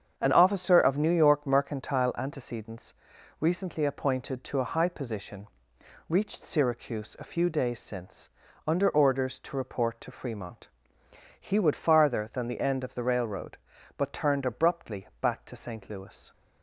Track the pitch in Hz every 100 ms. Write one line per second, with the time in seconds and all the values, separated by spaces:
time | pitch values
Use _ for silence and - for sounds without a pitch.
0 | _ _ 135 - 185 196 - 180 - 135
1 | 156 170 147 147 139 139 139 139 - 135
2 | 127 - 131 - - 113 110 113 - -
3 | _ - - _ 165 175 185 - 147 -
4 | 143 131 - 127 - 139 123 160 175 -
5 | 123 107 - 101 104 _ _ _ - -
6 | _ 170 214 - - - 127 117 - 110
7 | 107 - - - 175 160 123 120 - 98
8 | 92 - - _ - - - 175 196 147
9 | 139 127 131 - - 139 127 - 117 -
10 | - - 127 107 90 107 - _ _ _
11 | _ - - - - 208 175 - - 156
12 | 147 117 107 - 120 123 135 135 127 -
13 | 120 123 117 95 - - _ - - -
14 | 139 - 151 143 131 - 165 170 - 101
15 | - _ 123 117 - 123 - 113 - 101
16 | 98 - - _ _ _